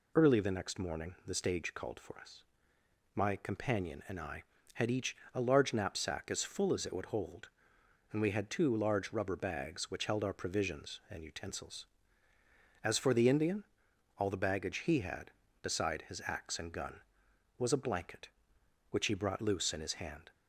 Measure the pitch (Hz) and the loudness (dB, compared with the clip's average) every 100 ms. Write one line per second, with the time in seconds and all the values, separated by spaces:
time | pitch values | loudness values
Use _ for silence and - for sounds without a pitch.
0 | _ 165 156 117 98 92 - - 90 80 | _ 6 8 8 4 -2 -4 -4 -4 -4
1 | 85 90 - 90 - 87 - - 60 - | -6 -10 -6 -2 0 -2 -4 -6 -8 -10
2 | - - - - _ _ _ _ _ _ | -14 -16 -16 -20 _ _ _ _ _ _
3 | _ - 101 98 - 104 - 110 87 69 | _ 0 2 2 -4 -4 0 0 -2 -8
4 | - 92 76 82 - _ - - 117 127 | -10 -8 -8 -12 -14 _ -20 -2 0 0
5 | - - - - 120 139 135 117 95 - | -4 -8 -8 -2 4 6 6 2 0 -2
6 | - 71 - 98 - - 196 101 92 90 | -4 -4 -4 -4 -4 0 2 2 0 -6
7 | - 113 87 - - _ _ _ _ _ | -2 -4 -4 -10 -18 _ _ _ _ _
8 | _ 107 107 104 101 - 156 110 104 104 | _ 0 2 2 -2 2 4 4 4 2
9 | - 110 98 85 98 78 69 85 - 92 | 0 -2 -2 -2 -2 -2 -6 -8 -6 -4
10 | - 107 104 - 92 98 95 76 - - | -2 0 -2 -4 -2 0 0 -4 -10 -14
11 | _ 90 78 - 95 - - - - _ | _ -12 -12 -10 -8 -8 -10 -16 -16 _
12 | _ _ _ _ _ _ _ _ 110 110 | _ _ _ _ _ _ _ _ 0 4
13 | 135 117 120 147 160 208 - _ _ _ | 6 8 8 6 4 0 -8 _ _ _
14 | _ - 101 95 98 98 95 - - 147 | _ -2 -2 2 2 2 -2 -4 0 0
15 | 85 - - _ _ _ - - 85 78 | 0 -8 -10 _ _ _ -4 -2 -2 -2
16 | - 87 - - - - 85 85 69 - | -8 -8 -6 -6 -6 -8 -6 -6 -8 -10
17 | _ _ _ _ _ _ 123 139 127 90 | _ _ _ _ _ _ 0 0 0 -4
18 | - - - _ _ _ _ _ _ 104 | -4 -16 -20 _ _ _ _ _ _ -2
19 | - 98 98 95 107 95 - 78 78 - | 0 0 0 0 0 2 0 -2 -6 -6
20 | 78 76 - _ | -8 -10 -18 _